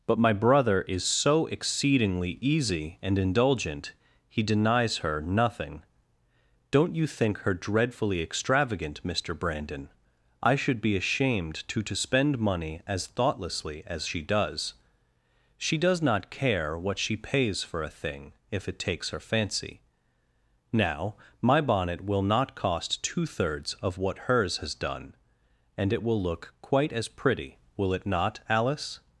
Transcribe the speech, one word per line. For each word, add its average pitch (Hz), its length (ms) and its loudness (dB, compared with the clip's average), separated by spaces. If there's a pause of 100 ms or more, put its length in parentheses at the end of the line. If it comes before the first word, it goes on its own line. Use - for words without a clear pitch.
but 113 140 2
my 117 140 6
brother 113 500 4
is 92 200 -2
so 156 440 2
exceedingly 101 920 0
easy 107 600 0
and 98 180 2
indulgent, 95 760 2 (360)
he 113 140 -2
denies 110 540 2
her 76 240 -2
nothing. 85 640 0 (880)
Don't 160 260 2
you 160 100 2
think 107 340 0
her 101 140 0
dreadfully 104 680 0
extravagant, 107 800 -2
Mister 87 300 -2
Brandon? 76 560 -4 (520)
I 123 140 4
should 127 260 0
be 104 140 2
ashamed 95 720 -2
to 110 160 -2
to 101 120 -6
spend 135 440 2
money 85 480 0
as 98 180 -2
thoughtlessly 82 800 -4
as 82 220 -6
she - 160 -4
does. 78 540 -2 (840)
She - 200 -2
does 175 240 2
not 113 300 2
care 85 480 -2
what 95 200 -2
she - 180 -2
pays 120 480 -2
for 82 180 -6
a 78 80 -6
thing 71 420 -10 (180)
if 98 180 -6
it 92 100 -10
takes - 300 -4
her 82 100 -8
fancy. - 600 -4 (920)
Now, 92 440 0 (260)
my 135 200 4
bonnet 92 440 0
will 98 180 2
not 110 320 2
cost - 480 -2
two 170 240 -2
thirds 76 540 -4
of 92 160 -2
what 95 300 -4
hers 120 320 2
has - 160 -8
done, 67 400 -6 (640)
and 98 140 0
it 95 100 0
will 113 180 2
look 87 400 -4
quite 139 320 0
as 117 160 -4
pretty, - 500 -2 (180)
will 95 180 2
it 92 100 -4
not, 95 420 0
Alice?" 117 540 0 (200)